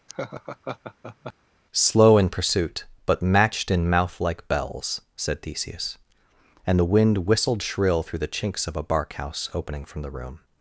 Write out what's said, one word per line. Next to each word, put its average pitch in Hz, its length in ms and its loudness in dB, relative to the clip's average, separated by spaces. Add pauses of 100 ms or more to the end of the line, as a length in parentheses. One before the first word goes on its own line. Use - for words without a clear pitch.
(1700)
"Slow 110 460 6
in 98 120 4
pursuit, - 560 -4 (200)
but 87 160 2
matched 98 480 2
in 87 200 2
mouth 87 300 0
like 85 280 -4
bells," - 540 -6 (140)
said - 260 -6
Theseus; - 560 -10 (680)
and 92 140 4
the 87 60 4
wind 101 420 4
whistled 110 340 0
shrill 90 420 0
through - 160 -8
the 78 80 -4
chinks - 400 -6
of 76 80 -8
a 78 80 -4
bark 78 300 -2
house - 420 -8
opening 76 320 -6
from - 160 -10
the 71 100 -10
room. 65 280 -12 (220)